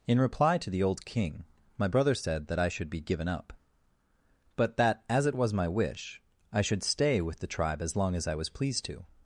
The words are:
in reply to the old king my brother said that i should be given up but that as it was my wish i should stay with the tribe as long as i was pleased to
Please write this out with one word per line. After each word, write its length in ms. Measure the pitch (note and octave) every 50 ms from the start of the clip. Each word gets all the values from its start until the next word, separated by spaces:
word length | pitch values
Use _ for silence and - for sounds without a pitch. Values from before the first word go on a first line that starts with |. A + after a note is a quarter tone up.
| _
in 120 | - A#2+ B2
reply 380 | C3 B2 - - D3 D#3 F3
to 120 | E3 - G#2+
the 140 | F#2 F#2 F#2+
old 220 | F#2+ F#2 - -
king 380 | - - A#2 G2+ D#2 C#2+ - - - - _ _ _ _
my 100 | - G2+
brother 280 | F#2+ F2 B2+ C#3 C#3+ B2+
said 320 | - - E2+ D#2+ D#2 D2+
that 120 | - - F2
i 100 | F2 F2
should 200 | - - - D2+
be 120 | E2+ E2
given 260 | D2+ - F#2 D#2+ E2
up 260 | F2 F2 D#2 - - - - _ _ _ _ _ _ _ _ _ _ _ _ _ _ _ _ _ _ _
but 220 | - A#2 A2+ A#2
that 260 | - A#2+ A2+ G#2+ - _ -
as 160 | A#2+ C3+ C#3+
it 100 | D3 C#3
was 180 | B2+ B2 A2 G#2
my 140 | G2 F2+
wish 540 | E2 F2 A2+ G2+ C#2 A1 - - - - - _ _ _ _ _ _
i 100 | - G#2
should 220 | G2+ - A2 F#2+ -
stay 380 | - - - C#3+ D3 C3+ G2
with 180 | E2 E2 D#2+ -
the 80 | -
tribe 340 | - - - E2 D#2 D#2 D2+
as 140 | E2+ D#2+ -
long 200 | G2+ G2 F#2+ F2+
as 120 | F2 D#2+
i 80 | E2 D#2
was 140 | D#2 E2 -
pleased 360 | _ - C3+ C#3 A#2+ - -
to 200 | - - F#2 F2+ - - - -